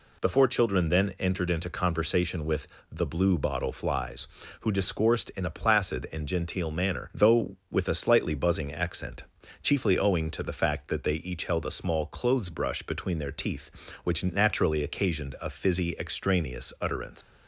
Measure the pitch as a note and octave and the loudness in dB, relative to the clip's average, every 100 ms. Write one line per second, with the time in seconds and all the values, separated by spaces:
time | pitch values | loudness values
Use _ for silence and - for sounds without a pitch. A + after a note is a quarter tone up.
0 | _ _ F#2+ C#3 C3 - A#2 F#2+ E2 F2+ | _ _ 0 4 4 4 4 4 4 4
1 | G2+ - F#2+ F2+ F2 E2 F2 - F2+ F2 | 2 0 0 0 0 0 -2 -2 0 0
2 | D#2+ F#2 F2 E2+ D#2 D2+ - - _ D#2+ | 2 2 0 -2 0 -2 -2 -20 _ -4
3 | D#2 E2 F#2+ E2+ C#2 C2+ C2 - E2+ C2+ | -2 2 4 4 0 0 -4 -2 -2 -2
4 | B1 A#1 - - - - A2+ F#2+ F2+ - | -2 -8 -10 -12 -18 -4 0 2 2 4
5 | A2 A#2 - - F2 - A2 G#2+ G2 C#2+ | 4 4 0 -4 -6 0 2 2 2 -4
6 | - D#2+ D2 F2+ E2+ F#2+ E2 D#2 F#2 C#2 | -6 -6 -2 -2 -2 -4 -4 -2 -2 -2
7 | - - G#2+ A#2 - - _ G2 F#2 E2 | -8 4 6 6 0 -10 _ -2 0 0
8 | - A#2+ - D2 F2 F2 D2 D#2+ F2 - | 4 4 4 0 0 0 -4 -4 -4 -4
9 | A#1 A1 - _ - - - C#3+ G#2+ F#2 | -6 -10 -18 _ -20 -6 0 2 2 4
10 | G2+ F2 D#2+ - C#2+ D2+ D#2 D2+ - D#2 | 4 2 0 -4 -6 -2 0 0 -4 -2
11 | - D#2+ F#2 F2 - E2 D#2+ - F2+ D#2+ | 0 -2 -4 -6 -2 -2 0 0 0 -2
12 | D2+ - A#2+ C3 F#2 D#2 C2+ B1+ - E2 | -2 -2 0 0 -2 -4 -4 -4 -6 -6
13 | G2 E2 C#2+ - G#2 C#2 - - - - | -2 -2 -2 -4 -4 -6 -10 -16 -16 -6
14 | - E2+ F#2 F2+ G#2 - E2+ D#2 D2 - | -2 0 0 2 0 2 2 2 -2 0
15 | G2 E2 C#2 B1+ D#2+ - G2 F2 E2+ - | 0 0 -6 -6 -8 0 0 2 0 -4
16 | F2 - G2 F#2 D2 B1 - - - C2 | -4 -2 2 0 0 -4 -4 -4 -4 -4
17 | A1 - - - | -6 -10 -12 -14